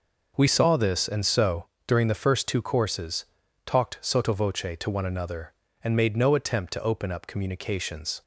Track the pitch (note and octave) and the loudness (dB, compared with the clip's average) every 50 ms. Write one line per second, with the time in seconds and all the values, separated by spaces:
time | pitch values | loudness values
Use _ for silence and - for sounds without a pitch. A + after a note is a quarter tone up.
0 | _ _ _ _ _ _ _ - C#3 C#3 - - - E3 E3 C3+ A2 G2 F2+ - | _ _ _ _ _ _ _ 2 2 4 4 4 4 4 4 4 2 2 2 0
1 | - - G#2 G#2+ G2 - - B2 A2 G2 E2+ E2+ - _ _ _ _ - B2 A#2 | -2 -2 -2 -2 -2 0 2 2 2 2 0 -2 -6 _ _ _ _ 2 2 2
2 | A#2 A2 G#2+ - - C#3 C3+ - - - - B2 - - - B2 A2+ F#2+ - - | 4 2 0 2 2 2 2 2 0 -2 -2 -2 -2 0 0 0 0 0 -2 -6
3 | E2+ E2 E2+ - - _ _ _ _ _ _ _ _ - - C3 A#2+ - - - | -6 -6 -8 -8 -10 _ _ _ _ _ _ _ _ 2 2 2 2 0 -8 -10
4 | - - - B2+ A2+ - G#2 F#2+ G#2+ G2+ F#2+ - - F2+ E2+ - - A2 G2 G2 | -6 0 0 2 2 2 0 0 0 -2 -2 -4 -6 -6 -8 -4 -4 -2 -2 -2
5 | F#2+ F#2 F#2 F2+ F2+ F2 F2 E2 D#2+ - _ _ _ _ _ _ - A2+ A2+ A2+ | -2 -2 -2 -4 -4 -6 -6 -8 -10 -14 _ _ _ _ _ _ -2 0 2 2
6 | A2+ A2+ G#2 A2+ B2 C#3 D3 C#3 - - - G#2+ F2+ F2 - - - A2 A2+ - | 2 2 2 2 4 4 4 2 0 -2 -2 -2 -2 -4 -8 -4 -2 -2 -2 0
7 | - F#2 F2+ E2+ - - - G2+ G2 F#2+ F#2 - - - G#2 F#2 - - D#2+ D#2 | -2 -4 -4 -6 -8 -8 -6 -4 -4 -4 -4 -6 -4 -4 -4 -4 -4 -6 -8 -8
8 | E2 - - - _ | -8 -8 -10 -8 _